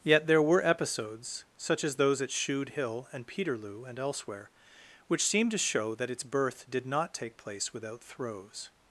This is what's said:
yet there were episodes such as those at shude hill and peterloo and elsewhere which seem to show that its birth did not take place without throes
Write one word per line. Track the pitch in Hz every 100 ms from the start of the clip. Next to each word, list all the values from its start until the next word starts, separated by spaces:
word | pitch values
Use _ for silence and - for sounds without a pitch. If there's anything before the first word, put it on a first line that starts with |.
yet | 160 151
there | 160 160
were | 151 180
episodes | 165 165 143 - 110 113 - - -
such | _ - 160
as | 156
those | 135 139 135
at | 131
shude | - - 139 139
hill | - 123 113 135
and | 139 120
peterloo | - 175 117 104 101
and | 127 123
elsewhere | 139 143 - 101 104 _ - - - - _
which | 165
seem | - 208 233
to | 214
show | - 127 110
that | 113 123
its | 123
birth | 123 139 131 - -
did | 127 127
not | 143 170
take | - 117 -
place | - 101 -
without | 120 110 117
throes | - - 123 101 101 - - _ _